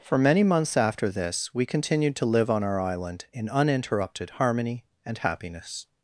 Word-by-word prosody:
For - - 0
many 145 +9 +6
months 165 -6 +3
after 110 0 +2
this 90 -2 -3
we 125 +1 0
continued 150 0 0
to - - -1
live 115 -1 +3
on 110 -2 +1
our 100 -1 -1
island 90 -1 -6
in 115 -5 -7
uninterrupted 110 - -1
harmony 120 -1 0 0.2
and 115 -1 -7
happiness. 85 -6 -6
115 Hz, 170 wpm, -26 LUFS, 95-135 Hz, 0.2 s, many